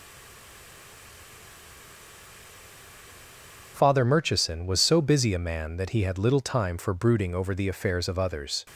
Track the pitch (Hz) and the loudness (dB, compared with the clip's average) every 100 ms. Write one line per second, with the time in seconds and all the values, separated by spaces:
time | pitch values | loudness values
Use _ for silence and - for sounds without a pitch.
0 | - - - - - - - - - - | -20 -20 -20 -20 -20 -20 -20 -20 -20 -20
1 | - - - - - - - - - - | -20 -20 -20 -20 -20 -20 -20 -20 -20 -20
2 | - - - - - - - - - - | -20 -20 -20 -20 -20 -20 -20 -20 -20 -20
3 | - - - - - - - - 143 135 | -20 -20 -20 -20 -20 -20 -20 2 4 6
4 | 120 156 - 98 - 80 90 92 - 165 | 4 2 2 -2 -2 -4 -2 0 4 4
5 | 139 147 123 90 85 80 78 85 95 113 | 4 2 2 0 -2 -4 -6 -6 -2 0
6 | 95 92 110 139 - 127 92 87 - 90 | 0 0 2 0 0 -2 -2 -4 -4 0
7 | 117 113 92 87 95 95 95 90 101 90 | 2 2 0 -2 -4 -2 -2 -2 -2 -2
8 | 87 90 95 76 69 - - | -2 -2 -2 -4 -8 -8 -8